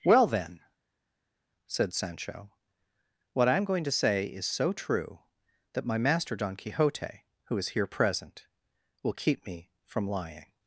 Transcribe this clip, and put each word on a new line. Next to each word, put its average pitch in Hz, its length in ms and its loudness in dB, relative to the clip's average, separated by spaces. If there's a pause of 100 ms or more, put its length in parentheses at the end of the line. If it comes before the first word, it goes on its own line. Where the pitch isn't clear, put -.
"Well 202 220 8
then," 90 360 -2 (1040)
said 95 260 0
Sancho, 90 600 -8 (800)
"what 123 160 4
I 135 80 4
am 202 80 0
going 185 200 -2
to 143 160 -2
say 104 260 2
is 95 200 -8
so 156 260 0
true 82 480 -4 (540)
that 120 120 -4
my 113 120 0
master 135 380 0
Don 98 200 -4
Quixote, - 680 -2 (220)
who 113 120 -2
is 92 120 -4
here 101 180 0
present, - 580 -2 (560)
will - 120 -2
keep - 320 -2
me 85 260 -12 (120)
from 104 220 -4
lying." 85 460 -6 (160)